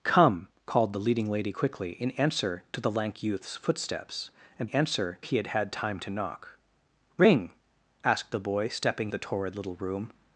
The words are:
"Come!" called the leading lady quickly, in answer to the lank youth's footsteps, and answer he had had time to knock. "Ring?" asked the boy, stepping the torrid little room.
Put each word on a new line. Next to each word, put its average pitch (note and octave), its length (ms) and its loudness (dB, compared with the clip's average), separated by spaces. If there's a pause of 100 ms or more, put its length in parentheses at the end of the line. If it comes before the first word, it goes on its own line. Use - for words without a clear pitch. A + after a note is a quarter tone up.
"Come!" C3 440 6 (180)
called A2 280 2
the G2+ 60 -4
leading A2+ 300 2
lady G#2 220 -2
quickly, F#2+ 400 -4
in B2 200 -4
answer A2 520 0 (100)
to - 80 -6
the A2+ 80 2
lank G#2+ 320 -2
youth's G#2 340 -4
footsteps, - 760 -4 (260)
and A#2 100 -4
answer G#2 540 0
he - 160 -2
had G#2+ 100 0
had G#2 260 0
time G#2 280 -4
to G#2 100 -8
knock. - 480 -8 (580)
"Ring?" D#3+ 360 6 (500)
asked A#2+ 300 0
the G#2+ 80 -2
boy, G2+ 260 0
stepping A2 460 -2
the G2 120 -4
torrid G2 380 -4
little F#2+ 200 -6
room. G2 360 -4 (220)